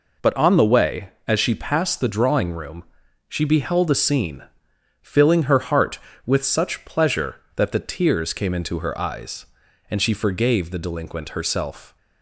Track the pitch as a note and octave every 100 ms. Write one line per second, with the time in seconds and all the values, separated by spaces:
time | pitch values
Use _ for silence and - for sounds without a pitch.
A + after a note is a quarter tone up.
0 | _ _ A2+ A#2 D#3 F#3 G#2+ A#2+ D#2+ C2+
1 | G2 _ - A2 - A2 - D3+ F#3 -
2 | A#2+ G#2 B2 C#3+ F2 E2 D2 E2 - _
3 | _ _ _ - D3+ D3+ B2 F3 E3+ C#3+
4 | - C#3+ F2 C#2 - _ _ _ _ _
5 | - C#3+ D3 E3+ C3+ C3+ - C#3+ G2 -
6 | - - - C3+ - - F#3 - - -
7 | D#3 - C#2 - _ - G2+ G#2 - -
8 | F3 F#2 D#2+ - G2 F2+ E2+ E2+ E2 -
9 | F2 A1+ A1+ - - _ _ _ _ G#2
10 | - G#2 G#2 F#2 A#2+ A2+ E2+ F2+ E2+ E2+
11 | E2 D#2+ D2 - D#2+ F#2+ D2+ - - _
12 | _ _